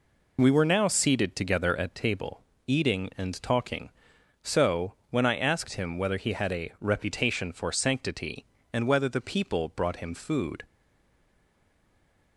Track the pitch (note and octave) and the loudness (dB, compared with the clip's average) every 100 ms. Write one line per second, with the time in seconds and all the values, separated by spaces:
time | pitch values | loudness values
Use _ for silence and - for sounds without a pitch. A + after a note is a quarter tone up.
0 | _ _ _ - B2+ C#3+ D#3 G3 G3+ - | _ _ _ 4 6 6 4 4 2 2
1 | D3 B2+ G2 - F#2+ F2+ F2 E2 F#2 - | 2 2 0 0 0 2 2 0 -4 -2
2 | A#2 G2 - - _ _ - C#3+ C#3+ F#2+ | -2 -2 -6 -10 _ _ -2 2 2 0
3 | F#2 - F#2 F2+ - B2 - - - _ | -4 -6 -6 -6 0 0 0 -10 -10 _
4 | _ _ _ _ - - B2 E2+ F#2 - | _ _ _ _ -2 4 4 2 -2 -8
5 | _ A#2+ B2 A2+ C3 E3 - - F2+ E2+ | _ 0 2 2 0 -2 -6 -6 -6 -2
6 | F#2+ F#2+ A#2 F#2+ G2 F2+ E2 - G#2 G#2 | -2 -2 -4 -2 -2 -2 -6 -6 -2 0
7 | G#2+ - B2 - F2 - F2 - C3 C3 | -2 -2 -2 -2 -6 -4 -4 0 0 0
8 | - - D#2+ - _ _ _ A#2 A#2 C#3 | -4 -6 -8 -10 _ _ _ -2 2 2
9 | C3+ B2+ - - G2 F2+ D#2 - F2 F2 | 2 -2 -4 -4 -2 -2 -2 -2 -2 -2
10 | E2+ E2+ - D3+ E2+ - - _ _ _ | -10 -10 -4 -4 -2 -8 -16 _ _ _
11 | _ _ _ _ _ _ _ _ _ _ | _ _ _ _ _ _ _ _ _ _
12 | _ _ _ | _ _ _